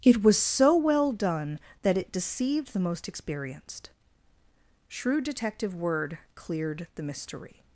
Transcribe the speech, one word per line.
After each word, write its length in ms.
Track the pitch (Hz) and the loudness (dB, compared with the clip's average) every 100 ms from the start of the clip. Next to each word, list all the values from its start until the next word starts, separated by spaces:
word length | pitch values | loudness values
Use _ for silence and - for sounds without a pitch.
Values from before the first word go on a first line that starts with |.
It 200 | 254 240 | 8 8
was 140 | 214 208 | 6 6
so 380 | - - 269 | 0 4 6
well 360 | 339 311 294 285 | 6 4 2 2
done 480 | 220 196 160 147 151 - - | 0 -2 -2 -4 -8 -12 -2
that 140 | 202 185 | 0 0
it 140 | 185 | -2
deceived 640 | 185 - - 254 294 277 | -6 -6 -4 -2 -2 -4
the 60 | 196 | -4
most 280 | 180 170 - | -2 -4 -10
experienced. 840 | - - 147 135 139 - - - _ _ _ _ _ _ _ _ _ _ | -12 -8 -8 -8 -12 -16 -18 -18 _ _ _ _ _ _ _ _ _ _
Shrewd 360 | - 247 294 | -6 -2 0
detective 520 | 262 269 214 214 208 | -2 -4 -6 -4 -8
word 420 | 175 170 156 151 160 _ | -4 -2 -2 -4 -10 _
cleared 540 | - - 160 156 156 165 | -18 -8 -4 -4 -6 -12
the 80 | - | -10
mystery. 600 | 147 139 - - - - _ | -10 -10 -12 -14 -16 -20 _